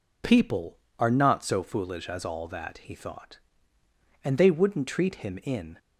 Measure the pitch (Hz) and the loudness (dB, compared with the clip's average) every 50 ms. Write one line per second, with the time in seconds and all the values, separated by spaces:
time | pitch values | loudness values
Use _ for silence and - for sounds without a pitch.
0 | _ _ _ _ - - 233 247 - - 104 92 85 85 _ _ _ _ _ - | _ _ _ _ 4 4 6 6 6 2 -2 -4 -4 -8 _ _ _ _ _ 0
1 | 120 117 120 135 139 139 110 - - - 117 98 87 - - 110 92 90 92 85 | 0 2 4 4 4 4 2 2 0 -2 -2 -2 -2 -2 -4 -4 -4 -4 -6 -8
2 | - - 87 92 - 90 82 80 82 85 92 85 80 87 90 - - - 92 - | -8 -8 -10 -8 -6 -8 -6 -8 -8 -8 -8 -10 -10 -10 -12 -14 -16 -16 -16 -12
3 | - 90 80 - - _ - - _ _ _ _ _ _ _ _ _ _ _ _ | -12 -12 -12 -12 -18 _ -20 -20 _ _ _ _ _ _ _ _ _ _ _ _
4 | _ _ _ _ _ 143 135 131 180 190 165 151 190 202 202 151 131 - - - | _ _ _ _ _ -4 2 6 6 6 6 4 0 0 2 -4 -4 -2 -2 0
5 | 180 190 - - - 101 90 95 - 143 131 107 82 80 85 - _ _ _ | 0 -2 -2 -6 -10 -8 -8 -8 -6 -6 -6 -6 -6 -10 -16 -18 _ _ _